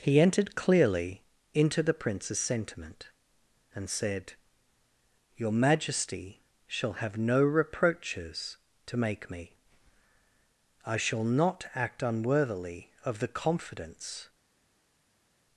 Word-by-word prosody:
He 145 +1 +6
entered 190 +5 +5
clearly 95 - +4 0.3
into 155 +2 +4
the 160 +1 +3
prince's 110 - -4
sentiment, 100 -9 -4 0.7
and 100 -1 -8
said: 100 -3 -3 1.0
Your 110 -2 -2
majesty 125 -7 +1 0.2
shall - - -3
have 110 -1 -6
no 120 +5 +4
reproaches 155 - 0 0.3
to 120 - -6
make 110 -4 -2
me. 85 -2 -12 1.3
I - - -1
shall 110 - 0
not 160 +11 +2
act 125 +2 -3
unworthily 115 -7 -1 0.2
of 125 -5 -4
the 125 - -1
confidence 120 - -5
120 Hz, 100 wpm, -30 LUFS, 100-155 Hz, 1.3 s, He